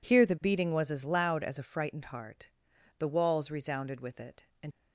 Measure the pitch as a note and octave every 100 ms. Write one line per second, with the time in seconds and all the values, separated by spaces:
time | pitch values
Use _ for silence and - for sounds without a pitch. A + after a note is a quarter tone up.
0 | - B3 A3 E3+ G3+ F#3+ F3 D#3+ D3+ D3
1 | C3+ F3 F3 D#3+ - C#3 - E3 D3+ D#3
2 | - A#2+ A2 - - _ _ _ _ _
3 | D#3 D#3+ E3+ D#3+ D3 D3+ C3+ C3+ C3+ C3
4 | B2+ - A#2+ - _ _ D3+ - _